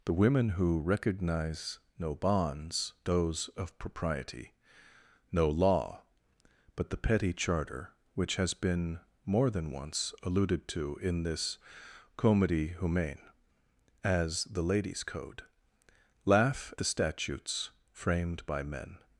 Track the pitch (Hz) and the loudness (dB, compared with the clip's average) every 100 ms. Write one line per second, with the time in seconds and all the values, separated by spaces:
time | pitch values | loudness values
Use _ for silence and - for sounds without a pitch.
0 | - 85 107 139 117 90 87 82 78 101 | 0 4 6 6 2 2 2 2 2 0
1 | - 98 85 82 80 78 - - _ - | 0 -2 -2 0 -2 -6 -10 -12 _ -8
2 | 80 71 92 101 80 71 80 - - _ | -6 -2 2 2 2 -4 -6 -6 -6 _
3 | - 87 82 80 - - 92 _ - - | 0 2 2 -2 -8 -8 -10 _ -10 -4
4 | 85 71 65 60 - _ _ - - - | -4 -4 -6 -12 -16 _ _ -20 -20 -20
5 | - _ _ 87 78 78 92 87 50 50 | -20 _ _ 2 4 6 4 4 0 -10
6 | _ _ _ _ _ _ _ - 87 - | _ _ _ _ _ _ _ -6 -4 -2
7 | - 110 95 87 - 85 71 64 - _ | 2 2 2 0 0 0 -2 -8 -12 _
8 | _ - 90 - 90 - 98 87 85 82 | _ -4 -2 0 -2 0 0 0 -2 -6
9 | _ _ - 101 131 98 78 67 73 - | _ _ 0 2 2 0 -4 -6 -8 -6
10 | - - 90 90 95 87 - 87 73 71 | -8 -6 0 2 2 0 -2 -4 -4 -2
11 | 95 87 82 80 - - - - - - | -2 0 -2 -4 -6 -8 -16 -20 -20 -20
12 | - - 117 104 92 82 78 87 87 87 | -18 2 4 6 6 2 0 -2 0 0
13 | 78 71 - _ _ _ _ _ _ _ | -2 -6 -18 _ _ _ _ _ _ _
14 | 101 90 82 82 - 95 85 101 95 - | 0 0 0 -2 -4 -2 2 0 0 -8
15 | - 78 69 - - _ _ _ _ _ | -8 -8 -10 -14 -20 _ _ _ _ _
16 | _ _ - 101 123 - - - 92 - | _ _ 4 6 6 0 -10 -4 -2 0
17 | 85 - - 69 - - - _ _ - | 0 -2 -6 -6 -6 -8 -8 _ _ -6
18 | - 87 85 85 - 73 71 69 - 87 | 0 0 0 -4 -4 -4 -4 -8 -10 -16
19 | _ | _